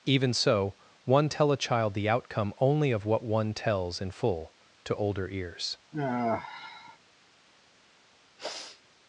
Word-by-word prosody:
Even 135 -3 +4
so 100 -3 +3 0.3
one 140 +4 +5
tell 150 0 +3
a 140 - +3
child 115 -6 +1
the 105 0 -1
outcome 110 -3 0
only 140 +1 +4
of 105 -3 -2
what 110 +2 +1
one 110 -1 0
tells 95 -4 -2
in 95 -2 -5
full 80 -3 -3 0.3
to - - -1
older 100 -3 -2
ears. 95 -3 -5
110 Hz, 120 wpm, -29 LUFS, 95-130 Hz, 0.3 s, one